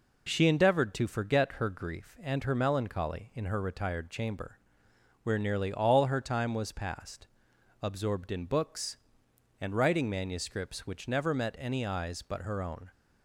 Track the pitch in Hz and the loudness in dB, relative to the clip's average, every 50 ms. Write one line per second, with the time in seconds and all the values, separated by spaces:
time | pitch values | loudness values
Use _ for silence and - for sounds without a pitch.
0 | _ _ _ _ _ - - - 165 160 156 151 180 190 185 170 131 104 - - | _ _ _ _ _ -6 4 6 6 6 8 8 6 6 6 4 0 0 2 0
1 | 120 107 - 117 101 104 139 139 135 - - - 120 104 92 - - 85 82 87 | -2 0 0 -4 0 4 4 4 4 2 0 -4 -4 -4 -2 -4 -6 -6 -6 -8
2 | - - - - 196 139 135 143 - 127 135 120 127 139 147 135 117 104 - 95 | -10 -16 -20 -12 -6 -4 -4 -2 0 0 0 2 2 2 2 2 0 -2 -2 -2
3 | 82 78 82 87 104 - _ - 104 92 107 104 95 92 87 - 104 92 87 85 | -2 -2 -2 -6 -10 -10 _ -6 -4 -2 -2 0 -2 -4 -4 -2 -4 -2 -2 -4
4 | 82 85 - - 113 113 104 - - - - _ _ _ _ _ _ _ _ _ | -6 -8 -6 -4 -4 -4 -4 -6 -10 -12 -12 _ _ _ _ _ _ _ _ _
5 | _ _ _ _ _ 117 110 104 104 104 101 98 98 95 98 101 107 113 127 139 | _ _ _ _ _ 0 0 2 2 2 2 2 0 0 0 2 4 6 6 6
6 | 139 131 135 135 - - 127 117 117 117 113 110 107 - - - 107 92 80 - | 6 4 0 -2 -2 -2 -2 0 0 0 0 -2 -4 -4 -6 -6 -6 -6 -6 -8
7 | - - - - - _ _ _ _ _ _ _ _ _ _ _ - 104 98 95 | -10 -16 -16 -18 -20 _ _ _ _ _ _ _ _ _ _ _ -6 -6 -4 -2
8 | 104 107 104 92 90 - 101 90 87 85 135 151 160 - - - - - - _ | 0 0 0 -2 -2 -4 -4 -4 -2 0 0 0 0 -2 -6 -8 -8 -8 -8 _
9 | _ _ _ _ _ _ _ _ _ _ _ _ 107 98 98 110 127 156 175 165 | _ _ _ _ _ _ _ _ _ _ _ _ -6 -2 2 2 4 4 4 2
10 | 135 110 98 95 95 92 90 87 - - - 104 92 - - - - - 95 - | 0 0 0 -2 -2 -2 -4 -4 -6 -6 -6 -6 -6 -6 -10 -12 -8 -8 -10 -8
11 | - - 120 139 143 165 151 131 117 110 - 80 - 123 131 131 120 101 95 90 | -4 -2 -2 0 0 0 0 0 0 -2 -4 -6 -4 -2 -2 -2 -2 -2 -2 -2
12 | 85 85 87 - - _ 98 90 90 107 104 98 92 87 78 - 90 92 _ _ | -2 -4 -6 -8 -8 _ -8 -6 -4 -4 -2 -2 -2 -4 -6 -8 -12 -18 _ _
13 | _ _ _ _ | _ _ _ _